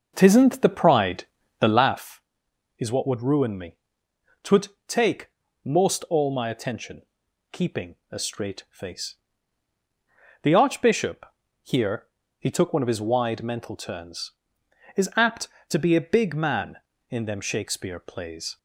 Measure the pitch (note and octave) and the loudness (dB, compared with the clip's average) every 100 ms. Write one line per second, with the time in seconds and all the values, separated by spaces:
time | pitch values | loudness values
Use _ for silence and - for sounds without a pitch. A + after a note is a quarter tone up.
0 | _ - F#3+ A3 C4 - G3 - E3+ B2+ | _ 6 8 8 6 4 0 4 4 6
1 | F#2+ F2+ - _ _ _ A2+ A2 C3 G2+ | 2 -4 -12 _ _ _ 2 4 2 0
2 | - - _ _ _ _ _ _ A#2 B2+ | -12 -20 _ _ _ _ _ _ -4 -2
3 | C#3 A#2+ B2 D3 A#2+ G2 E2+ _ _ _ | -2 -2 0 2 0 -4 -12 _ _ _
4 | _ _ _ _ - G3 - _ - - | _ _ _ _ 2 2 2 _ -4 0
5 | A3+ - - _ _ _ B2+ D#3 F#3+ - | 0 0 -12 _ _ _ -2 2 2 -2
6 | - D#3+ C#3+ C3+ A#2 A2+ - A2 - D#2 | -2 0 0 -2 -4 -6 -8 -8 -12 -18
7 | _ _ _ _ _ - F3 A#2+ F2 - | _ _ _ _ _ -6 -4 -4 -10 -18
8 | _ G#2 - - G2+ F#2+ _ - F#2 F2 | _ -8 -8 -6 -8 -8 _ -14 -14 -12
9 | - - _ _ _ _ _ _ _ _ | -14 -14 _ _ _ _ _ _ _ _
10 | _ _ _ _ C#3+ F3+ C4+ - A#3+ - | _ _ _ _ 2 4 4 2 0 2
11 | G2 - - _ _ _ - C#3 G#2 A2 | -4 -8 -20 _ _ _ -4 0 0 -4
12 | _ _ _ _ C3+ - F3 D#3+ A#2+ A2 | _ _ _ _ -6 0 0 0 -2 -2
13 | A2 B2 A#2+ A2 A2+ A#2 - G#2 - F2+ | -2 -2 -2 -4 -6 -8 -10 -12 -10 -12
14 | F2 E2+ - _ _ _ _ _ - - | -12 -14 -16 _ _ _ _ _ -6 -2
15 | F#3+ - A3+ A3+ - _ _ E3 E3+ E3 | -2 0 0 -2 -16 _ _ -2 2 2
16 | D#3+ A3+ G#3 D3 D#3 A#2 F2 - _ _ | 2 0 0 -2 -2 -2 -6 -14 _ _
17 | _ B2 G#2+ G2+ - A2+ G2+ - G2 E2+ | _ -6 -6 -6 -4 -6 -6 -8 -8 -10
18 | - - E2+ E2 - - | -12 -12 -12 -10 -12 -12